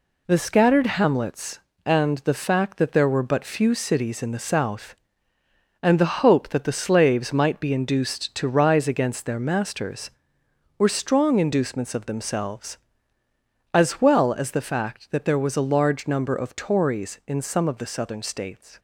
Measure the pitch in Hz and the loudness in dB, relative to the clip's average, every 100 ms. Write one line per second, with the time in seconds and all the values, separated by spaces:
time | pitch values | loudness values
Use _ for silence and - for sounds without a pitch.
0 | _ _ - 175 - 214 233 277 247 175 | _ _ 0 0 2 4 6 4 2 0
1 | 165 131 110 - - - _ _ - 160 | 0 0 -4 -8 -14 -16 _ _ 0 2
2 | 147 143 - 139 - 185 196 - 156 156 | 2 0 -2 -2 0 0 0 -2 0 2
3 | 143 135 127 135 - - 220 233 - 143 | 2 0 0 -4 -4 0 0 0 -2 -2
4 | 117 117 117 117 - 165 120 104 - - | -2 -6 -6 -6 -2 0 0 -4 -14 -20
5 | _ _ _ _ _ _ _ _ 175 170 | _ _ _ _ _ _ _ _ 2 4
6 | 165 - 254 160 - 143 147 - - 185 | 2 4 6 6 4 -4 -2 -6 2 4
7 | 151 123 123 139 151 - 147 135 131 135 | 6 4 0 0 0 -2 -4 -2 0 0
8 | 127 - - - 139 135 151 160 139 131 | 0 -6 -10 -6 -2 2 4 4 2 -2
9 | 127 117 - 117 131 190 202 - 98 - | -2 -4 -6 -4 -2 -2 -4 -6 -8 -8
10 | - _ _ _ _ _ _ _ 202 - | -16 _ _ _ _ _ _ _ 0 0
11 | - 269 302 233 160 139 127 135 123 120 | 0 2 4 2 2 0 -2 -6 -6 -6
12 | - 110 - 107 104 110 - - _ _ | -6 -8 -6 -6 -6 -10 -14 -18 _ _
13 | _ _ _ _ _ _ _ 170 165 - | _ _ _ _ _ _ _ 2 2 4
14 | 269 269 123 - 135 147 - 131 110 - | 4 4 2 -2 -4 -6 -4 -4 -6 -8
15 | - 147 - 147 139 147 135 143 147 143 | -6 -4 -2 -2 -2 -2 0 2 2 0
16 | - 139 131 131 127 - - 202 156 113 | -4 -4 -2 -4 -6 -10 -2 0 2 -2
17 | 98 - - 139 - 180 165 123 117 - | -8 -12 -6 -6 -2 -2 -2 -4 -8 -8
18 | 113 107 - - 95 - - - | -8 -8 -8 -8 -10 -12 -20 -20